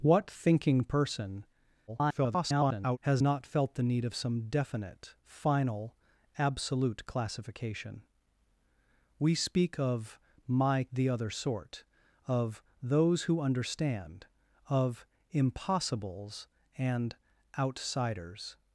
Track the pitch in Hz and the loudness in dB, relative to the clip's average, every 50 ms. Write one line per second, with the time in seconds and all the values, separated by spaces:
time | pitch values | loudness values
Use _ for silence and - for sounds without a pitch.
0 | - 147 165 202 208 - - - - 170 165 151 - 156 135 127 - - - 143 | 6 6 6 6 4 -2 -16 0 4 6 6 6 6 4 4 4 4 2 2 0
1 | 143 - - - 107 98 98 101 104 _ _ _ _ _ _ _ _ - 113 - | 0 0 -2 -6 -6 -6 -8 -10 -12 _ _ _ _ _ _ _ _ -14 -2 0
2 | 147 147 - - 135 120 120 - 160 - 143 143 143 135 120 101 98 127 127 - | 0 0 2 2 0 2 2 0 0 2 2 4 4 2 2 0 -2 -2 -2 0
3 | - 143 139 127 135 143 143 135 - - - 151 139 131 _ - 123 120 123 123 | 2 2 2 4 4 2 2 0 -6 -2 0 0 0 0 _ -2 0 2 2 0
4 | 117 120 - - - 123 117 117 113 110 143 147 135 - - 113 101 90 - _ | 0 -2 -4 -4 -2 -2 -2 -2 -2 -2 -2 -2 -2 -2 -6 -8 -8 -8 -12 _
5 | - - - _ _ - - - - 151 143 139 135 127 110 104 107 117 _ _ | -20 -20 -20 _ _ -20 -20 -2 2 2 4 4 2 0 -2 -4 -8 -10 _ _
6 | _ _ _ _ _ _ _ - 147 143 139 - - - 143 131 131 123 107 - | _ _ _ _ _ _ _ 0 0 0 0 -2 -4 -2 0 2 2 0 0 -4
7 | - - - 127 113 104 - - 107 - 110 - 123 113 104 - - 107 101 104 | -12 -6 -4 -4 -4 -4 -6 -10 -12 -12 -10 -8 -8 -6 -6 -8 -10 -12 -14 -14
8 | _ _ _ _ _ _ _ _ _ _ _ _ _ _ _ _ _ _ _ _ | _ _ _ _ _ _ _ _ _ _ _ _ _ _ _ _ _ _ _ _
9 | _ _ _ _ 143 160 170 - - - _ 180 180 170 - - 139 127 123 117 | _ _ _ _ 2 2 2 2 -2 0 _ 2 2 2 0 -2 0 0 0 -2
10 | 110 - - - _ _ _ - _ - 123 131 135 135 135 135 127 _ 127 127 | -4 -10 -16 -20 _ _ _ -16 _ 0 2 2 4 4 2 0 0 _ -2 0
11 | 131 127 123 113 117 104 - - - 143 117 98 73 - - - - _ _ _ | 0 0 0 0 -4 -6 -6 -4 -4 -4 -4 -4 -6 -12 -20 -20 -20 _ _ _
12 | _ _ _ _ _ - 127 120 120 113 107 - _ _ _ _ 131 123 143 151 | _ _ _ _ _ -2 0 0 0 -2 -4 -10 _ _ _ _ -2 2 4 4
13 | 160 170 175 165 - - 165 165 143 135 127 127 117 - - - 160 147 123 101 | 6 4 4 2 2 0 0 0 2 0 0 0 -2 -4 -4 -2 -2 -2 -2 -4
14 | 90 78 85 98 - _ _ _ _ _ _ _ _ - 143 135 131 127 117 - | -6 -12 -16 -18 -20 _ _ _ _ _ _ _ _ -2 0 2 2 0 -2 -6
15 | - _ _ _ _ _ - 151 135 127 - - - - 190 180 - - 135 107 | -14 _ _ _ _ _ 0 2 2 2 0 -2 -2 0 0 0 0 -2 -4 -4
16 | 101 98 87 95 101 104 104 - - _ _ _ _ _ _ - 131 127 123 120 | -6 -8 -10 -10 -12 -12 -14 -16 -16 _ _ _ _ _ _ -4 -2 -2 0 -2
17 | 120 117 - _ _ _ _ _ _ _ - - 135 135 127 - - - - 139 | -2 -4 -6 _ _ _ _ _ _ _ -4 -2 -2 -2 -4 -6 -10 -6 -4 -2
18 | 123 117 107 90 85 85 92 - - - - _ _ _ | -2 -2 -2 -6 -8 -12 -14 -14 -16 -16 -16 _ _ _